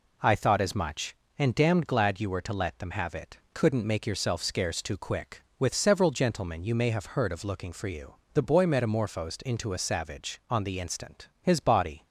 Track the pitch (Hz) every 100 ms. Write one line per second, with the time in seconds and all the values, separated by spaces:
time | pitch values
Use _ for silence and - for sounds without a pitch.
0 | _ _ 120 107 123 101 95 - 78 -
1 | - - _ - 139 113 156 180 147 123
2 | 101 98 104 92 - 98 92 _ 87 104
3 | 87 80 - - _ - 165 131 107 107
4 | - 95 - 87 - - 90 - - 95
5 | - 92 - - _ _ 131 - 208 196
6 | 175 127 127 - 90 82 95 117 120 110
7 | - - 104 85 101 92 90 - 101 78
8 | 67 - _ - 123 160 180 135 113 110
9 | 104 - 82 - 131 117 113 90 - 92
10 | 80 73 - - _ 117 98 92 90 -
11 | - - - _ - 170 - 110 85 71
12 | _